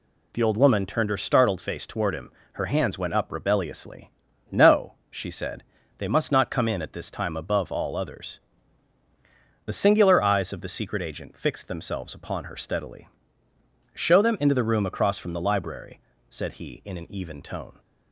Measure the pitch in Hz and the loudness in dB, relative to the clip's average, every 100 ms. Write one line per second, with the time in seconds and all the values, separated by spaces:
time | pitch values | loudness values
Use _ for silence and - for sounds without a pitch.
0 | _ _ _ - 113 107 135 107 95 - | _ _ _ 0 0 4 4 4 0 -2
1 | 104 101 - 135 120 95 - 80 - 113 | -2 -2 2 4 4 2 -4 -6 -6 -2
2 | 104 78 58 _ _ - 90 147 120 92 | -2 -2 -10 _ _ -6 -2 0 -2 -2
3 | 90 104 - 80 98 104 80 - - 50 | -2 -2 -2 -4 0 0 0 -8 -10 -14
4 | - _ _ _ _ 101 156 87 - _ | -18 _ _ _ _ 6 6 6 0 _
5 | _ - 92 - 73 - - _ _ _ | _ -10 -8 -4 -6 -8 -16 _ _ _
6 | 98 135 - 135 123 - 113 98 76 87 | 0 0 2 2 2 0 0 -2 -4 -6
7 | - - 92 80 80 104 87 82 76 80 | -6 -4 -4 -4 0 0 0 -4 -2 -4
8 | 87 69 - - _ _ _ _ _ _ | -6 -8 -14 -14 _ _ _ _ _ _
9 | _ _ _ _ _ _ - - 208 214 | _ _ _ _ _ _ -4 2 4 6
10 | 196 170 101 101 95 92 90 - 101 101 | 6 6 4 2 0 -4 -4 -2 -2 -4
11 | 85 76 73 - 151 - - 85 - 71 | -4 -8 -14 -4 -4 -4 -8 -6 -4 -4
12 | 65 87 - 92 76 - - 85 71 50 | -6 -12 -6 -6 -6 -10 -4 -4 -6 -14
13 | - _ _ _ _ _ _ _ _ - | -20 _ _ _ _ _ _ _ _ -6
14 | - 180 214 226 143 127 113 110 98 - | 6 6 6 2 2 4 2 2 0 2
15 | 104 98 90 85 92 104 87 67 52 - | 0 0 -4 -2 0 0 -2 -10 -12 -18
16 | _ _ _ - 90 - 76 62 101 90 | _ _ _ -6 -6 -6 -12 -12 -10 -10
17 | 85 101 85 73 - 87 58 - _ _ | -8 -8 -6 -8 -8 -10 -10 -16 _ _
18 | _ | _